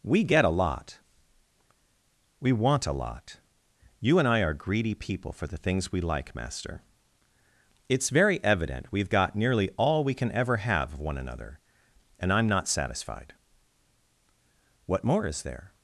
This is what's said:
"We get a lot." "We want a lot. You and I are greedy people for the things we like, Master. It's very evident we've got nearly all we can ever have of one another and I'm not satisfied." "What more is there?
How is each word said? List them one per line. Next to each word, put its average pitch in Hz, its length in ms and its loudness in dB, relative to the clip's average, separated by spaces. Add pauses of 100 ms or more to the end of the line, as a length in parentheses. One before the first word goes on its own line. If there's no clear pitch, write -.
"We 165 200 4
get 156 220 4
a 85 40 6
lot." 82 480 0 (1400)
"We 131 120 2
want 127 360 2
a - 40 -2
lot. 58 480 -8 (600)
You 147 180 4
and 147 100 4
I 117 120 4
are 80 160 2
greedy 107 400 -2
people - 360 -8
for - 140 -8
the - 140 -8
things 92 320 -2
we 92 100 0
like, 80 320 -4
Master. - 480 -10 (1040)
It's 131 220 0
very 180 340 4
evident 82 480 0
we've 98 200 0
got 98 240 2
nearly 107 420 2
all 151 260 2
we 135 120 -2
can 123 160 -2
ever 120 260 0
have 82 360 -2
of 67 60 -12
one 73 200 -4
another 60 400 -12 (580)
and 92 160 0
I'm 110 140 2
not 98 200 0
satisfied." - 680 -6 (1500)
"What 90 160 0
more 123 240 2
is 76 160 -4
there? 65 420 -12